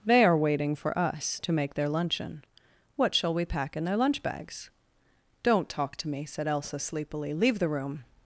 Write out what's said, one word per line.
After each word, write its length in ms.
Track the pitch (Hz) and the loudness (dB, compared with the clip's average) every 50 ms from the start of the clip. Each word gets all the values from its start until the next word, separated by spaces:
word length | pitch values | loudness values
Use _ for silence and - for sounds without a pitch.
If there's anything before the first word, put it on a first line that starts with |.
| _ | _
They 200 | 208 240 247 233 | 6 6 8 8
are 140 | 185 170 | 8 6
waiting 380 | 151 151 151 147 143 147 147 151 | 6 4 2 2 2 0 -2 -2
for 220 | - - - - | -2 -2 -2 0
us 420 | - 180 156 - 151 - - - - - | 0 0 0 -2 -4 -6 -6 -6 -6 -2
to 80 | - | 0
make 240 | 165 151 143 139 - | 0 0 0 -2 -2
their 140 | - 147 147 | -2 -2 0
luncheon. 520 | 151 160 175 165 - - - 175 165 151 - _ _ - _ _ _ _ _ _ _ | 0 0 0 0 -2 -4 -4 -10 -10 -14 -16 _ _ -20 _ _ _ _ _ _ _
What 180 | - 262 185 - | 0 0 2 2
shall 220 | - - 170 165 | 0 0 0 0
we 100 | 170 175 | 0 -2
pack 320 | 170 - 156 135 139 - | -2 -2 -2 -2 -4 -4
in 60 | 156 160 | -4 -2
their 140 | 175 196 | 0 0
lunch 260 | 220 254 277 277 - - | 2 2 2 0 0 -4
bags?" 480 | - - - 156 - - - - - _ _ _ _ _ _ _ _ _ _ _ _ _ _ - | -6 -6 -6 -10 -12 -14 -16 -16 -18 _ _ _ _ _ _ _ _ _ _ _ _ _ _ 2
''Don't 260 | 240 226 190 - - | 4 4 4 2 -2
talk 260 | - - 143 147 - | -4 -4 -4 -4 -4
to 120 | - - 156 | -8 -6 -6
me," 160 | 143 135 156 | -4 -4 -6
said 220 | - - - 151 | -8 -6 -4 -2
Elsa 320 | 151 151 147 143 - - 143 | -2 -2 -2 -2 -6 -8 -8
sleepily. 560 | - - - 156 151 - - 151 147 147 147 | -8 -6 -6 -6 -6 -6 -6 -6 -6 -4 -2
'Leave 240 | 160 214 254 240 190 | 2 2 2 2 2
the 100 | 180 156 | 0 0
room!" 320 | 151 143 135 139 143 151 120 _ _ _ _ | 0 -2 -4 -4 -8 -8 -12 _ _ _ _